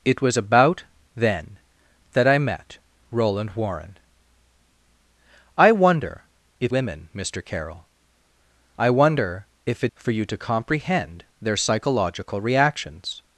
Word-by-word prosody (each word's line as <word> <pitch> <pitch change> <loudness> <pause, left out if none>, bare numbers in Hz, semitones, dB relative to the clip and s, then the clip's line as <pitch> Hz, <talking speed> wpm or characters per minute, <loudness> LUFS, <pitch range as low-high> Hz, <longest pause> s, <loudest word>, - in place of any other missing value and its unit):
It 130 0 +1
was 125 -2 +2
about 120 - +4 0.3
then 105 - -2 0.5
that 125 - +4
I 140 +1 +7
met 125 -10 -5 0.3
Roland 110 -2 -1
Warren. 95 -5 -7 1.6
"I - - +9
wonder 185 -6 +2 0.4
if 125 0 -1
women, 115 - -4
Mister - - -7
Carroll? 80 +1 -10 0.9
I 120 - +3
wonder 125 - +2 0.2
if 120 +1 -4
it 120 - 0
for - - -7
you 110 -2 -1
to 110 - -7
comprehend 120 - -3
their 110 -1 -2
psychological 110 -3 -1
reactions? 135 +6 0
115 Hz, 115 wpm, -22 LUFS, 100-135 Hz, 1.6 s, I